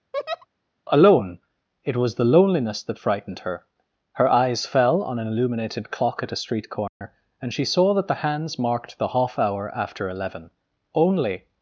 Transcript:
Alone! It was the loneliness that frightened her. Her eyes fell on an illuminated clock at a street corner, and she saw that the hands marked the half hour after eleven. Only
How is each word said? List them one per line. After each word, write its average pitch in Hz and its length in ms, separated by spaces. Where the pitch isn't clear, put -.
Alone! 143 500
It 123 140
was 123 180
the 123 80
loneliness 143 600
that - 140
frightened 101 420
her. 87 260
Her 127 160
eyes 123 360
fell 135 360
on 120 180
an 110 80
illuminated 113 600
clock - 320
at 117 100
a 110 40
street - 340
corner, - 420
and 120 100
she 139 140
saw 190 280
that 196 140
the - 160
hands 151 340
marked 120 400
the - 120
half 127 280
hour 101 380
after 101 320
eleven. 92 420
Only 156 500